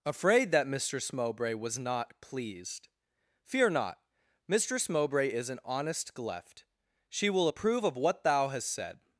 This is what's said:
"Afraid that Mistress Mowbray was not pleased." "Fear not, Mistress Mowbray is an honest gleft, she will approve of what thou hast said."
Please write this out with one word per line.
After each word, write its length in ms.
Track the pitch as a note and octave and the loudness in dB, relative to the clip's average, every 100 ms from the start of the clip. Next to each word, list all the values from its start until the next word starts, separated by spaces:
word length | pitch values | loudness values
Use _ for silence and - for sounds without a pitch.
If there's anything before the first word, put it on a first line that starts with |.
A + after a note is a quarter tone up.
"Afraid 460 | - C#3 F3+ A#3+ A3+ | -6 0 4 4 4
that 140 | D#3 | 2
Mistress 480 | C3+ C3+ - C3+ - | 2 -2 -2 -4 -4
Mowbray 400 | C3 A#2 A2 A#2 | -4 -4 -2 -4
was 240 | A2+ A2+ C3 | -4 -6 -6
not 420 | B2 B2 A2+ - | -4 -4 -6 -12
pleased." 680 | - C3 A2+ F2+ F2+ - _ _ _ _ _ _ | -10 -8 -6 -10 -12 -14 _ _ _ _ _ _
"Fear 260 | _ C4 A#3 | _ 2 4
not, 300 | D3+ G2+ - _ _ _ _ - | 4 0 -6 _ _ _ _ 0
Mistress 420 | G#3+ - B3+ - | 0 2 -2 0
Mowbray 420 | D#3+ D3 C#3 C#3 | 2 2 2 2
is 200 | A#2 A#2+ | 0 -4
an 80 | B2+ | -8
honest 520 | - C3 D3+ E3 - | -4 -4 -2 -4 -6
gleft, 500 | - A2+ F2 - - _ _ _ _ _ | -6 -6 -6 -10 -20 _ _ _ _ _
she 220 | - G3+ | 0 2
will 180 | F#3+ | 4
approve 400 | E3 - G#3+ A#3+ | 2 2 0 2
of 140 | G#3 B2+ | 0 2
what 260 | D#3 F#3 | 0 2
thou 280 | D#3+ C#3+ C3+ | 2 2 2
hast 180 | C3+ - | -2 -6
said." 320 | - E2+ - _ | -6 -8 -12 _